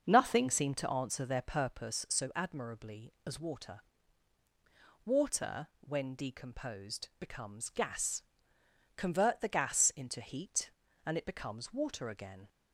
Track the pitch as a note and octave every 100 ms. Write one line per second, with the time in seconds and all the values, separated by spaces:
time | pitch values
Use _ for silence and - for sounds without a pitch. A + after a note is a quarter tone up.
0 | - A3+ C4 A#3 B3+ - C#3 C#3 - C3
1 | B2+ - B2+ C3 - D#3 C3 - A2+ -
2 | - - C3+ - F3+ D3 A#2 A2+ A2 G#2+
3 | A2 _ - C3 E3 C3 - G2+ _ _
4 | _ _ _ _ _ _ _ - - -
5 | G#3 C4+ D4 - - G2 D3+ _ - C#3+
6 | C3 C3 C#3 - B2+ A2 C3 G2+ G2+ -
7 | - _ - - G#2+ G#2 - - F3 -
8 | - - _ _ _ _ _ _ _ -
9 | F#3 F3 A3 A#3+ G#3+ E3+ C3+ - - -
10 | B2 - G#2+ C3 F#3+ - - _ _ _
11 | - D#3+ - - A#2 G#2+ A#2+ B3+ D4 -
12 | A#2+ G#2 G2 F#2+ G2+ _ _